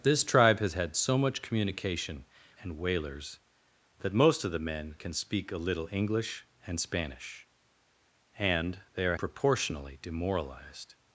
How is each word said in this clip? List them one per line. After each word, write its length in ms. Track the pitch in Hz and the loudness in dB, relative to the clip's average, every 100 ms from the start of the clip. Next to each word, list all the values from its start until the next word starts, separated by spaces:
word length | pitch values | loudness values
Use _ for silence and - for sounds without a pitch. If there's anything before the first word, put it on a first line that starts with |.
This 200 | 135 147 | 4 2
tribe 360 | - 135 117 104 | 4 8 8 8
has 140 | 104 | 2
had 240 | 90 85 | 0 -2
so 220 | - - 131 | 0 2 2
much 240 | 135 - | 2 -2
communication 840 | - 113 101 92 98 87 - 73 - - - - | -2 0 0 -2 -4 -4 -6 -10 -12 -20 -20 -12
and 160 | 95 78 | -10 -4
whalers 600 | 90 90 76 71 73 - _ _ _ _ _ _ | 0 0 -2 -8 -12 -16 _ _ _ _ _ _
that 140 | 98 | -2
most 300 | 101 156 - | 6 6 6
of 80 | 98 | -2
the 80 | 82 | -4
men 360 | 80 78 78 78 | -4 -4 -8 -10
can 160 | 87 | -8
speak 380 | 80 - 101 78 | -8 -4 -4 -4
a 60 | 90 | -4
little 300 | 87 82 82 | -2 -2 -2
English 540 | 98 104 110 110 - - _ - | -2 0 0 -2 -10 -16 _ -8
and 140 | 87 | -6
Spanish; 680 | - 87 76 - - - - _ _ _ _ _ _ _ _ - | -2 -2 -4 -8 -16 -16 -20 _ _ _ _ _ _ _ _ -2
and 420 | 101 85 85 92 - | 0 2 0 -6 -10
they 120 | - 90 | -2 -2
are 120 | 87 | 0
proportionally 840 | - - 139 127 - 76 69 67 | -4 0 2 2 -2 -6 -10 -12
demoralized. 920 | 90 82 90 92 69 64 - - - - _ | -8 -4 0 -2 -4 -12 -18 -18 -20 -20 _